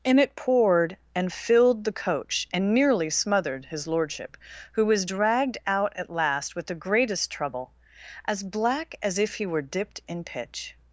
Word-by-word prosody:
In 260 0 +5
it 280 -1 +4
poured, 190 -8 +3 0.2
and 180 0 -1
filled 235 +2 +4
the 220 - -1
coach, - - -2
and 195 +4 +1
nearly 240 - +4
smothered 165 -8 +1
his 155 -1 -7
Lordship, 160 -2 -3 0.4
who 220 -1 +2
was 215 -3 +3
dragged 220 +7 +1
out 195 +1 +1
at 180 - -6
last 155 -4 -1
with 175 - -7
the 180 - -5
greatest 200 +3 +1
trouble, 130 -4 -6 0.5
as 205 -2 -3
black 235 - -2
as 200 -1 -1
if 210 0 0
he 210 - -4
were 160 -4 -2
dipped 185 +9 -6
in 170 0 -8
pitch. 120 - -9
195 Hz, 170 wpm, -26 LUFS, 165-220 Hz, 0.5 s, In